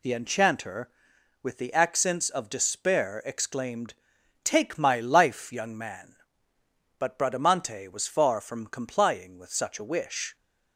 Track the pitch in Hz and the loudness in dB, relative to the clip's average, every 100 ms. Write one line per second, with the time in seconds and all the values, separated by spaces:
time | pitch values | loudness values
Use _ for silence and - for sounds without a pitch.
0 | 127 120 117 - 190 135 101 98 123 _ | -4 -6 -4 4 4 2 -6 -10 -12 _
1 | _ _ _ _ 127 - 123 160 170 - | _ _ _ _ -10 -8 -2 2 2 2
2 | 185 175 - 139 110 123 - - 185 180 | 0 0 -2 -4 -6 -2 -2 0 2 2
3 | 98 107 131 - - 135 127 117 120 - | 0 -6 -8 -6 -6 -4 -6 -8 -12 -14
4 | _ _ _ _ - 320 277 - 147 123 | _ _ _ _ 2 2 2 2 2 2
5 | 120 156 160 - - 117 113 110 113 95 | 6 6 6 0 -10 -10 -8 -8 -10 -12
6 | 87 _ _ _ _ _ _ _ _ _ | -18 _ _ _ _ _ _ _ _ _
7 | 127 - 135 120 160 185 - 107 95 101 | -6 -2 -2 2 2 2 -2 -10 -12 -8
8 | - - 143 110 - 120 107 - 117 - | -4 2 4 2 -4 -10 -10 -10 -4 2
9 | 202 110 92 90 90 - 110 - 107 165 | 2 2 -10 -20 -8 -6 -6 -8 -6 -6
10 | - - - - _ _ _ | -4 -8 -10 -12 _ _ _